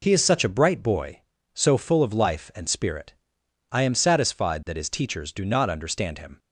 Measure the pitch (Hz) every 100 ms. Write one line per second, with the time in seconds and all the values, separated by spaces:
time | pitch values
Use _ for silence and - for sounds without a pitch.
0 | 196 196 - 170 107 101 160 151 117 90
1 | 69 - _ _ _ - 151 131 - 165
2 | 127 107 98 78 - - 82 - 95 76
3 | - _ _ _ _ _ _ 123 131 123
4 | 175 165 123 - 92 78 76 80 76 -
5 | 135 87 73 - 98 127 120 80 80 -
6 | 90 76 69 71 _